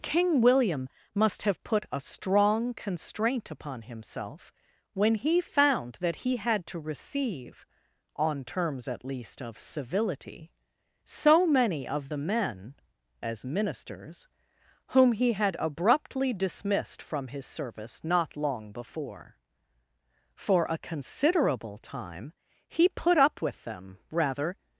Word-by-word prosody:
King 340 -4 +3
William 230 - +4 0.2
must 215 -1 +2
have 200 -3 0
put 215 -2 0
a 140 - -3
strong 205 - +2
constraint 220 +4 -2
upon 135 -6 -9
himself 110 -1 -8 0.4
when 215 +3 +3
he 315 - +2
found 285 - +2
that 170 -2 -1
he 255 0 -1
had 215 -5 0
to 170 - -5
receive, 155 - -5 0.5
on 150 -2 -1
terms 140 -3 -3
at 125 -1 -5
least 130 -2 -6
of 115 -3 -9
civility, 160 - -3 0.5
so 315 +4 +5
many 230 - +2
of 145 -1 -4
the 150 - -4
men, 140 - -2 0.5
as 115 +1 -5
ministers, 205 - -5 0.6
whom 255 -2 +7
he 240 +2 +2
had 200 -3 +1
abruptly 245 - +2
dismissed 200 +1 -1
from 140 -4 -5
his 140 +1 -6
service 115 -1 -6
not 170 -1 +1
long 130 -8 -3
before. 120 - -10 1.0
For 180 -4 +2
a 165 - -1
considerable 150 - 0
time 115 - -10 0.3
he 345 +3 +4
put 350 -2 +2
up 275 +2 +5
with - - -4
them 95 -4 -10
rather 155 +2 0
170 Hz, 125 wpm, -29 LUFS, -, 1.0 s, whom